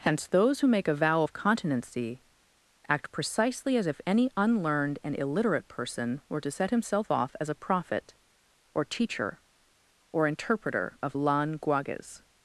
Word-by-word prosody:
Hence 155 -4 +1
those 240 +11 +4
who 285 - +4
make 205 -8 +4
a 155 - +3
vow 160 +1 +4
of 150 -1 0
continency, 130 - -1 0.7
act 145 -2 +1
precisely 245 - 0
as 220 -8 +1
if 145 - -2
any 235 +8 +4
unlearned 155 -10 +2
and 145 -1 -5
illiterate 175 +12 0
person 125 +2 -5
were 150 - -3
to 145 -1 -5
set 190 +6 -1
himself 220 -3 0
off 125 - +1
as 155 -1 -3
a 150 - -5
prophet, 185 -3 -2 0.6
or - - +2
teacher, 235 -2 -3 0.7
or 160 -2 +3
interpreter 215 +9 -2
of 140 0 -4
lan 145 +2 +1
guages. 145 -2 -2
155 Hz, 155 wpm, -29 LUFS, 145-210 Hz, 0.7 s, those